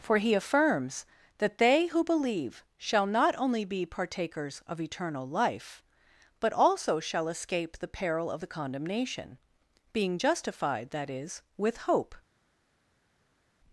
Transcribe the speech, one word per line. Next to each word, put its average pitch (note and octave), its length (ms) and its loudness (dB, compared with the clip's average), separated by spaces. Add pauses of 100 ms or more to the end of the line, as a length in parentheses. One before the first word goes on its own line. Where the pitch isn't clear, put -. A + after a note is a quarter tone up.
For G#3+ 160 2
He G#3+ 160 4
affirms G3 720 2 (320)
that - 220 -2
they C#4 280 6
who E4 160 2
believe B3 640 0 (140)
shall G3+ 260 2
not A3+ 320 2
only A#3+ 280 0
be F#3 200 -2
partakers E3 800 -6
of E3 160 -6
eternal D3+ 460 -6
life, D#3 560 -2 (560)
but A3 140 2
also C4 460 4
shall D#3+ 280 -2
escape E3+ 500 -4
the F3 100 -6
peril E3 440 -2
of D#3+ 100 -6
the F3+ 80 -8
condemnation, D#3 920 -6 (540)
being F#3 260 0
justified, D#3+ 720 -2
that D3 180 -6
is: C#3 320 -8 (140)
with G#3+ 220 -2
hope. A3+ 380 0 (1600)